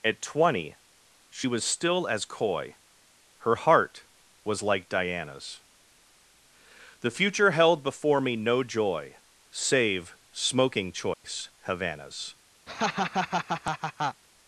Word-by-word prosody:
At 110 - +1
twenty 150 - +1 0.5
she - - -4
was 120 -4 0
still 175 0 +1
as 105 -4 -1
coy, - - -4 0.6
Her - - +2
heart - - +4 0.4
was 105 -2 -2
like 100 -3 0
Diana's. 90 -3 -4 1.4
The 120 - -1
future 200 - +4
held 165 -2 +6
before 140 +1 +1
me 125 -3 0
no 120 +4 +2
joy, 110 -4 -3 0.3
Save 100 -9 +1 0.2
smoking 125 -8 +1
choice - - -6 0.2
Havanas. 85 -7 -5
120 Hz, 95 wpm, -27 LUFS, 95-150 Hz, 1.4 s, held